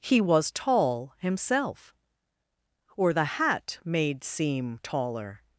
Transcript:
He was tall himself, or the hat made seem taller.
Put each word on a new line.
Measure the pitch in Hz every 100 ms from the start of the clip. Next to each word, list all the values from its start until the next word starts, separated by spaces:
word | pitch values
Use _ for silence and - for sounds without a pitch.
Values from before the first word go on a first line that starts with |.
He | - 247
was | 190 160 156
tall | - - 240 143 120 131 _
himself, | 185 185 - 254 233 - - _ _ _ _ _ _ _ _ _ _ -
or | 180
the | 160
hat | 147 - 311 196 - -
made | 165 165 151 135
seem | - - 151 135 123 117
taller. | - 147 123 117 104 101 _